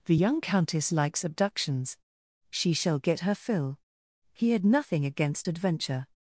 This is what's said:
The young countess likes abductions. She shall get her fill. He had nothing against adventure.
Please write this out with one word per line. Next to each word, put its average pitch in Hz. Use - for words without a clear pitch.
The 170
young 220
countess 175
likes 147
abductions. 151
She -
shall 151
get 165
her 196
fill. 147
He 233
had 208
nothing 202
against 143
adventure. 160